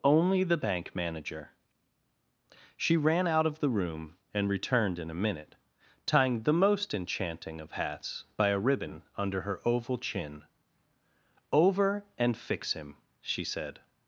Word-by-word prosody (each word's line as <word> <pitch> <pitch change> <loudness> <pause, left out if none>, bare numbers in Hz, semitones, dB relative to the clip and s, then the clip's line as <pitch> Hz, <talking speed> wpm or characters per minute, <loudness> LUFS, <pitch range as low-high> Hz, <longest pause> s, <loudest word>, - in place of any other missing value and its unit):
"Only 175 +7 +5
the 170 -2 +3
bank 95 - -3
manager." 85 -4 -5 1.2
She 165 - +3
ran 165 +4 +3
out 160 -1 +4
of 155 -1 -1
the 145 - +2
room 85 -7 -3 0.2
and 100 -1 +1
returned 100 -1 +1
in 80 -1 -6
a 85 +3 -5
minute 95 -8 -3 0.5
tying 125 -4 +4
the 150 +7 +3
most 200 - +3
enchanting 85 -4 -4
of 80 - -15
hats - - -5
by 105 - +4
a 100 0 +2
ribbon 135 +6 -1
under 95 -2 -1
her 100 -1 -4
oval 120 +1 +1
chin. 75 -10 -6 1.1
"over 195 +5 +4
and 120 -2 +2
fix - - -3
him," 75 -2 -5 0.2
she - - -3
said. - - -5
110 Hz, 145 wpm, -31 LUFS, -, 1.2 s, Only